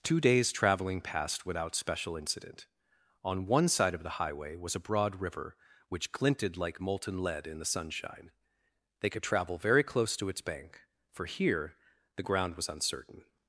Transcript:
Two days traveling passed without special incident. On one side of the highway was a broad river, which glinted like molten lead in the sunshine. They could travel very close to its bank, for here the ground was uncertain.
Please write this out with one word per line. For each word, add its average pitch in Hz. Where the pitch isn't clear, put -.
Two 165
days 123
traveling 95
passed -
without 82
special 82
incident. -
On 92
one 139
side 92
of 80
the 87
highway 76
was 87
a 95
broad 104
river, 85
which -
glinted 123
like 85
molten 95
lead 85
in 78
the 80
sunshine. -
They 104
could -
travel 90
very 123
close -
to 98
its -
bank, -
for 87
here 82
the 98
ground 92
was 80
uncertain. -